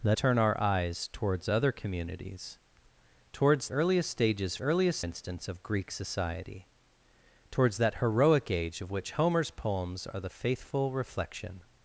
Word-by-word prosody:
Let 105 -1 +4
turn 125 +2 +4
our 110 -1 +3
eyes 90 -4 0
towards 95 -4 -3
other 115 +6 +3
communities, 90 -2 -8 0.7
towards 140 -2 +3
earliest 170 +5 +2
stages, 100 -6 +1
earliest 175 +5 +2
instance, 85 +1 -7
of 95 -1 -9
Greek 100 -3 -3
society, 95 -1 -5 0.8
towards 125 -6 +3
that 115 -2 +2
heroic 125 +2 +4
age 85 -1 -2
of 95 -1 -9
which 95 -2 -4
Homer's 165 -1 +2
poems 90 -3 -4
are 95 - -7
the 95 -1 -7
faithful 130 +4 -2
reflection. 105 -7 -6
105 Hz, 135 wpm, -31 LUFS, 95-130 Hz, 0.8 s, Let